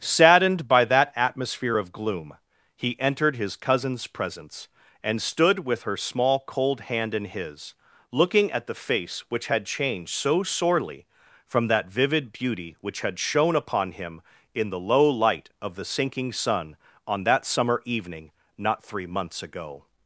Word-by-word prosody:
Saddened 175 -1 +7
by 125 0 +7
that 135 +4 +4
atmosphere 125 -1 -1
of 95 -4 -2
gloom, 95 -9 -6 0.4
he 120 -1 -4
entered 140 +2 +1
his 100 -5 -4
cousin's 130 -1 -1
presence, - - -8 0.4
and 110 +1 -1
stood 180 - +3
with 120 -2 -2
her 100 - -4
small 130 +2 +1
cold 135 -1 -2
hand 115 -1 -3
in 105 -1 -3
his, 75 -6 -10 0.4
looking 180 +9 +4
at 120 0 -4
the - - -6
face - - -3
which - - -4
had - - 0
changed 120 - -3
so 155 +6 +1
sorely 175 -3 -1 0.4
from 115 -1 0
that 110 -4 +1
vivid 135 +2 +1
beauty 90 -11 -6
which - - -7
had 90 - -4
shone 155 - +2
upon 95 -10 -1
him 80 +1 -11 0.3
in 110 -2 -2
the 90 -1 -6
low 135 +11 +5
light 115 -6 +1
of 100 -4 -7
the 100 - -9
sinking 130 -2 -3
sun 80 -6 -2 0.3
on 100 -2 -3
that - - +4
summer 120 -1 +1
evening 90 -10 -6 0.3
not - - -2
three 95 -3 -8
months 90 -1 -6
ago. 70 -1 -12
120 Hz, 160 wpm, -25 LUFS, 100-135 Hz, 0.4 s, Saddened